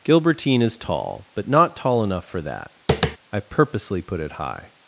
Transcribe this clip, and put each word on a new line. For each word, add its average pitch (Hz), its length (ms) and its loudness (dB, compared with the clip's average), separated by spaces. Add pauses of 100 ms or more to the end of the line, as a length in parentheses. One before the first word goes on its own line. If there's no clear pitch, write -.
Gilbertine 156 580 4
is 113 160 2
tall, - 600 -6
but 104 120 -6
not 156 280 4
tall 120 280 2
enough 92 220 -2
for 90 160 -6
that. 60 320 -10 (580)
I 104 80 -2
purposely 104 640 -2
put 87 180 -6
it 76 140 -8
high." 57 400 -10 (140)